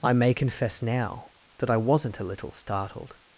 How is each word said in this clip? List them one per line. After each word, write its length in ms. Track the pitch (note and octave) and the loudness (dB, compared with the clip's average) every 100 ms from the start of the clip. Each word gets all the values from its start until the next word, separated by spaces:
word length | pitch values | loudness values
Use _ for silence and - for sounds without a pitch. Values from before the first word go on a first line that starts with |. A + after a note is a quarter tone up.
I 100 | B2 | 4
may 200 | B2 B2 | 4 4
confess 500 | B2 C3+ - A#2 - | 4 0 0 -2 0
now, 500 | A#2 B2 A2 - - _ _ - | -2 -2 -2 -6 -16 _ _ -6
that 120 | B2 | 0
I 80 | A2+ | 2
wasn't 420 | A2+ D3+ B2 - | 4 2 2 -6
a 40 | |
little 280 | F#2 G2 - | -8 -6 -8
startled. 680 | - - G2 F#2+ - E2+ - _ | -8 -4 -4 -4 -10 -16 -18 _